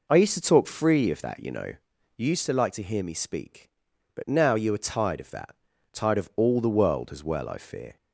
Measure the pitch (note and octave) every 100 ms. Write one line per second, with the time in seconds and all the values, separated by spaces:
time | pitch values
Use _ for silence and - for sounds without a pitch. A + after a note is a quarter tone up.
0 | _ D#3 G#3 - - D#3 - - D#3 D#3
1 | G#2+ D2 A#1 - - A#1 G1+ - _ _
2 | _ - B2 E3+ - C3 A2 A2+ F#2+ G#2+
3 | F2+ D#2+ - E2 - - _ _ _ _
4 | _ - - D3 D3 A2 A2 G#2 - A#2
5 | G#2 D2+ C2+ G1+ G1+ - _ _ _ -
6 | A2 G#2 F2 - A#2 B2 A#2 G#2 F#2+ C2+
7 | A#1+ C#2+ D2+ D2+ A#1 G1+ - G1+ A#1 -
8 | _